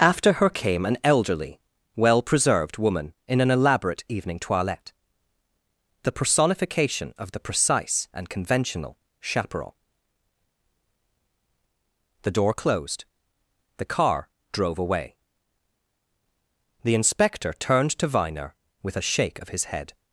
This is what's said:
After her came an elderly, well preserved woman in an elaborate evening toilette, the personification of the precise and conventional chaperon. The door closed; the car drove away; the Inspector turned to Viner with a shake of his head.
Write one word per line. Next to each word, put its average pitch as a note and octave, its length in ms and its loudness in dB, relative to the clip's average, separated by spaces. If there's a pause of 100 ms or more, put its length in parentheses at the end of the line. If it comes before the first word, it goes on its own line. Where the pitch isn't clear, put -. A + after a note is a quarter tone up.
After F3+ 320 6
her G3 160 2
came F#2 340 -2
an A2 200 0
elderly, F#2+ 560 0 (360)
well A#2 280 6
preserved A2 560 2
woman F2 340 0 (140)
in B2+ 120 0
an B2+ 120 4
elaborate B2+ 580 2
evening F#2 300 -6
toilette, F#2 540 -4 (1080)
the C3+ 100 -2
personification D#3+ 1080 0
of G2 140 -12
the - 60 -8
precise - 720 -2
and F2+ 160 -10
conventional F#2+ 720 -4 (220)
chaperon. D#2 540 -6 (2500)
The G#2+ 80 -2
door G#2 240 2
closed; F#2+ 500 -4 (720)
the - 80 -8
car F#2+ 420 0 (240)
drove F2 280 -2
away; F2 380 -4 (1700)
the A#2 120 2
Inspector A2 640 0
turned C3+ 400 2
to E3+ 80 0
Viner D#2+ 480 -2 (260)
with G2 160 -6
a F#2 100 -4
shake - 340 -2
of - 80 -16
his - 160 -6
head. D2 300 -10 (180)